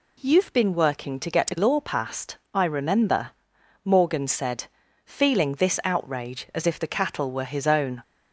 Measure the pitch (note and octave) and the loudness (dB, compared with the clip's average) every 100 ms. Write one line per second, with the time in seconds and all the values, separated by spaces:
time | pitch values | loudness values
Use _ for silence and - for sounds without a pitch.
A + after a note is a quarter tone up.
0 | _ _ C4 D#4+ - B3 G#3 E3+ D#3+ C#3+ | _ _ 4 4 4 2 2 2 2 0
1 | C#3+ C3+ E3+ E3 - - G#3+ D4 - B2+ | -8 -6 0 0 0 0 2 0 -2 -4
2 | A2+ - - - _ G3 F3 D3 C#3+ G#3 | -4 -10 -12 -16 _ -2 0 0 0 2
3 | G#3+ A#2 A#2+ _ _ _ _ _ F#3+ F#3+ | 2 0 -2 _ _ _ _ _ 2 4
4 | F3 D3+ C#3 - C3 B2 - _ _ _ | 4 0 -4 -4 -4 -6 -10 _ _ _
5 | _ - C#4+ A#3+ C#3+ C#3 F#3 - F#3 F3+ | _ 0 2 4 0 0 0 0 -2 -4
6 | - B2+ A#2+ B2+ - E3 E3+ - D#3 - | -4 -8 -8 -12 -10 -2 -2 -2 -6 -4
7 | F#3+ - C3+ C3 C3 C#3+ D3 D3+ C3+ B2 | -4 -4 -4 -4 -4 -2 2 2 0 -6
8 | - _ _ | -12 _ _